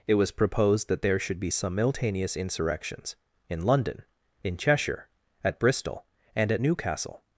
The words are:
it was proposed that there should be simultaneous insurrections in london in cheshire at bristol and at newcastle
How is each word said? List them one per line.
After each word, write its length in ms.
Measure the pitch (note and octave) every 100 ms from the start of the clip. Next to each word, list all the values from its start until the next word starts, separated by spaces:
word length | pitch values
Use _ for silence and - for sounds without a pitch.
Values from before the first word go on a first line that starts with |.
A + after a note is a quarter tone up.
| -
it 80 |
was 160 | G#2+ G2
proposed 560 | - G#2 - G#2 G#2+ -
that 140 | F#2+
there 180 | G2+ F#2+
should 200 | - F2+
be 120 | F#2
simultaneous 880 | - F#2+ F#2 A#2+ - A2+ F#2+ F#2+ -
insurrections 760 | F#2 - E2 D2+ - - - - _ _ _
in 120 | E2
london 420 | F#2+ C#3 A2 - - _ _ _
in 140 | G2 F2
cheshire 520 | - D3 - C#2 - _ _ _
at 160 | G2+ -
bristol 440 | A#2 - - - _ _ _
and 180 | A2+ G#2+
at 100 | A2
newcastle 640 | C3+ F3 F#2+ D2+ - - _